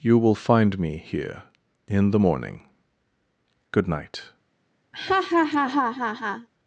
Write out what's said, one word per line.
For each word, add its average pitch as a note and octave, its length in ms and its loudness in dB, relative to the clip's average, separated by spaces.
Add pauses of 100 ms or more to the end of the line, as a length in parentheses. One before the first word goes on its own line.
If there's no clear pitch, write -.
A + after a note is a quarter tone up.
You A#2 140 6
will A2+ 180 4
find G#2+ 440 2
me D#2+ 180 -4
here - 460 -8 (440)
in G2+ 220 2
the G#2 100 2
morning. B1+ 460 0 (1040)
Good F#2+ 160 0
night." - 440 -8 (2250)